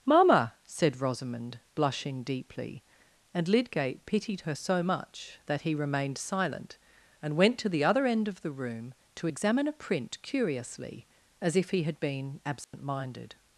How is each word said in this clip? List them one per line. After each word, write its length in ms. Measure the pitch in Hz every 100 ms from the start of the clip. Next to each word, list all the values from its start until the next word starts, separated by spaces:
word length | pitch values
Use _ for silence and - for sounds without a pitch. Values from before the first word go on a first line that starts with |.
"Mamma!" 520 | - 311 370 196 117 -
said 360 | - - 160 127
Rosamond, 600 | 131 123 127 120 120 117 _
blushing 480 | - 147 - 147 131
deeply; 600 | 123 131 - - 120 - _ _ _ _ _
and 120 | 175 170
Lydgate 600 | 226 247 160 135 - -
pitied 340 | 214 - 190
her 140 | 170
so 260 | 147 - 180
much 560 | 175 165 - - - -
that 160 | - 147
he 140 | 165
remained 420 | 151 147 139 139 135
silent 640 | - 190 175 - - - _ _ _ _
and 160 | 151 151
went 220 | 202 262
to 100 | 214
the 140 | 165
other 240 | 147 233 262
end 200 | 226 214
of 140 | 185
the 100 | 165
room 440 | 135 123 113 120 - _
to 140 | -
examine 420 | 165 143 190 247 294
a 60 |
print 440 | 294 - 160 117 -
curiously, 840 | - 277 214 127 113 - 127 - - _ _ _
as 160 | 175 180
if 140 | 180
he 120 | 190
had 160 | 160 156
been 400 | 147 139 135 143
absent 360 | - 131 - -
minded. 540 | 139 135 131 120 113 - _